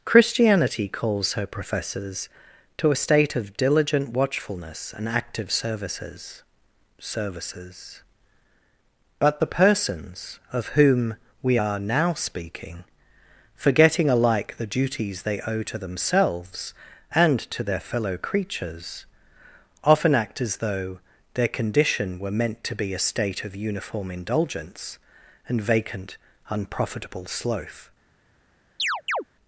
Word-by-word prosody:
Christianity 225 - +6
calls 100 -1 -1
her 105 - -3
professors 95 0 -5 0.5
to 155 0 +4
a - - +2
state 150 +2 +4
of 105 -5 -4
diligent 145 +1 +3
watchfulness 105 -10 -4
and 105 +1 -5
active 115 -3 -3
services 110 -4 -4 0.6
services. 90 -3 -8 1.2
But 150 0 +3
the - - +2
persons 100 - +2
of 120 -4 -3
whom 130 -6 +5 0.3
we 125 -1 +3
are 105 -3 +1
now 150 +12 +1
speaking, 85 - -7 0.7
forgetting 155 +2 +6
alike 120 -4 +2
the 115 - -5
duties 110 -5 -3
they 105 -2 -2
owe 110 0 -3
to - - -5
themselves 90 - 0 0.4
and 160 -8 +6
to 120 - -6
their 100 -3 -2
fellow 105 -6 -3
creatures, 90 - -5 0.8
often 155 0 +6
act 115 0 0
as 115 -6 -2
though 95 -4 -4 0.3
their 120 -1 +2
condition 105 -6 +1
were 100 0 -5
meant 115 +1 -2
to - - -4
be 100 -3 -3
a 90 - -5
state 100 +1 0
of 100 -2 -9
uniform 100 -2 -6
indulgence, 90 0 -4 0.5
and 120 -3 -1
vacant, 110 -4 -1 0.3
unprofitable 100 -3 -5
sloth. 110 +2 -5
110 Hz, 110 wpm, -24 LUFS, 95-135 Hz, 1.2 s, Christianity